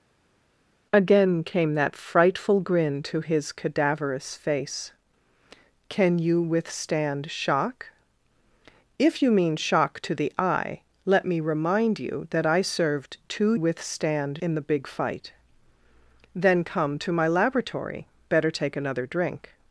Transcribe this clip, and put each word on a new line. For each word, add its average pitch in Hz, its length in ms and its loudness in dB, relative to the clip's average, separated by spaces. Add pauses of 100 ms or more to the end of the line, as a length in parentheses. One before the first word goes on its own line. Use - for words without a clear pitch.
(920)
Again 190 520 6
came 156 320 0
that 143 200 0
frightful 185 640 4
grin 156 420 0
to - 160 -4
his 156 320 -2
cadaverous 147 840 -2
face. - 560 -6 (960)
"Can 175 300 2
you 170 240 2
withstand 156 880 -4
shock?" 160 640 -4 (1040)
"If 302 240 2
you 262 80 4
mean 175 260 4
shock - 440 0
to - 160 -6
the 147 240 -2
eye, - 420 -2 (240)
let 190 220 2
me 170 140 0
remind 165 600 0
you 143 300 -6
that 160 160 0
I 165 160 2
served 147 560 -4 (100)
two 214 260 0
withstand 156 880 -2
in 165 160 -2
the 151 120 -6
big 143 200 0
fight." - 440 -6 (1000)
"Then 180 300 4
come 147 340 -2
to 175 140 -4
my 165 160 2
laboratory. 180 800 -2 (200)
Better 160 220 2
take 147 260 -6
another 135 300 -4
drink." 170 440 -6 (220)